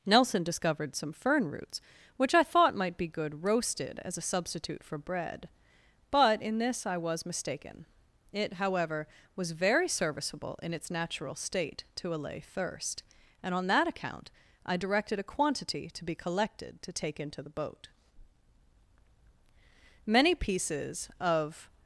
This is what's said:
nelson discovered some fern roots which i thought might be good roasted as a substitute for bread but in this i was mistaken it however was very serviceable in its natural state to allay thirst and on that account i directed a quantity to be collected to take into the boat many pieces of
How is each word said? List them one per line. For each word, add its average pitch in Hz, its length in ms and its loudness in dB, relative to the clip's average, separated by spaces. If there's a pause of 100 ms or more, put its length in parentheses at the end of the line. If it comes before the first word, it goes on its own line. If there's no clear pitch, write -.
nelson 214 380 6
discovered 156 520 -2
some 151 180 -6
fern 269 360 2
roots - 320 -10 (360)
which 262 180 4
i 330 80 10
thought 339 320 6
might 185 220 -2
be 175 100 -2
good 151 360 -6
roasted 214 600 0
as 180 100 -6
a 170 120 -6
substitute - 560 -4
for 156 160 -8
bread 175 500 -6 (640)
but 254 280 6
in 220 200 -2
this 240 260 -2
i 185 100 -2
was 165 300 -2
mistaken 160 600 -8 (460)
it 202 240 -2
however 170 520 0 (280)
was 175 160 -4
very 208 360 4
serviceable - 760 -2
in 170 100 -4
its - 180 -8
natural 165 440 -6
state - 480 -4 (140)
to 170 160 -4
allay 151 260 -6
thirst - 640 -6 (400)
and 180 100 -2
on 185 140 0
that 262 200 4
account - 440 -10 (340)
i 180 120 -2
directed 202 420 0
a 196 100 -8
quantity 254 640 -2
to - 100 -14
be 165 120 -4
collected 185 680 -4
to - 100 -14
take 156 280 -6
into 151 240 -8
the 143 80 -12
boat - 400 -8 (2250)
many 269 300 6
pieces 160 720 -2 (100)
of 160 520 0 (140)